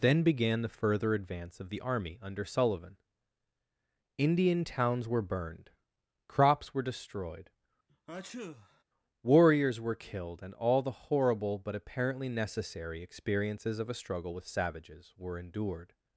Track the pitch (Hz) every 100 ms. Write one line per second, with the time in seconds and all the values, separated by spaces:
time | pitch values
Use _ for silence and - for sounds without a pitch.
0 | 123 160 170 135 113 113 117 - 107 104
1 | 110 107 95 92 90 - 95 101 123 123
2 | 85 82 98 98 101 - 123 92 87 98
3 | _ _ _ _ _ _ _ _ _ _
4 | _ - 147 170 180 175 165 - 123 123
5 | 113 120 98 92 82 - - _ _ _
6 | _ _ _ - 139 147 - 135 123 120
7 | - 101 87 87 87 _ _ _ _ _
8 | - 175 175 247 196 131 101 _ _ _
9 | _ _ 117 151 170 147 139 113 113 113
10 | - 95 85 85 92 - 117 131 131 113
11 | - 147 127 110 104 101 104 101 - -
12 | 127 131 131 117 107 - 101 90 82 82
13 | 90 - - 101 104 104 113 110 113 120
14 | - 90 87 87 - - 87 92 82 85
15 | - - 90 87 87 104 104 85 87 _
16 | _